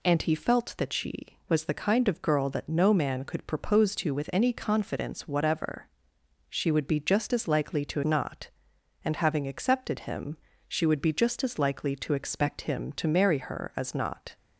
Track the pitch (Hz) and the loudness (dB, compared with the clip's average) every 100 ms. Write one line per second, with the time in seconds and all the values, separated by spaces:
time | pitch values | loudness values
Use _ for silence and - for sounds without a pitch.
0 | 180 170 - 156 - 247 - - 131 - | 4 2 2 0 4 2 2 -6 -4 -4
1 | - - - _ _ 160 - - - 233 | -6 -8 -12 _ _ 0 0 -4 2 2
2 | 220 165 - 147 135 139 - 160 196 196 | 2 0 0 2 2 -2 -2 2 4 4
3 | 143 131 135 - - 151 - 214 208 - | 2 -2 -4 -8 -4 -6 2 4 4 0
4 | 160 139 151 190 247 233 - 214 202 127 | -2 -2 -2 2 2 0 0 0 0 -4
5 | 123 - - 143 156 156 - - - _ | -4 -8 -4 0 2 0 -4 -8 -14 _
6 | _ _ _ _ _ - 170 151 139 151 | _ _ _ _ _ -2 2 2 2 -2
7 | - 202 - 240 - 156 147 151 147 151 | 2 0 2 -2 2 0 2 -2 -2 -2
8 | 151 151 - - - _ _ _ _ _ | 2 0 -2 -8 -18 _ _ _ _ _
9 | - 156 160 151 139 135 - 262 - 131 | -4 0 0 0 -4 -4 0 0 0 -6
10 | - 90 - 165 _ _ _ - 160 151 | -4 -6 -6 -10 _ _ _ 0 2 2
11 | 165 151 240 - 254 - 139 139 147 139 | 2 2 0 0 -6 0 0 0 -4 -4
12 | - 143 - - 143 - - 127 123 - | -2 -2 -2 -2 -2 -2 -4 -4 -4 -4
13 | 160 165 202 143 - - - - 131 139 | 0 4 4 2 -2 -8 -6 -6 -4 -4
14 | 90 - - - _ | -4 -6 -16 -20 _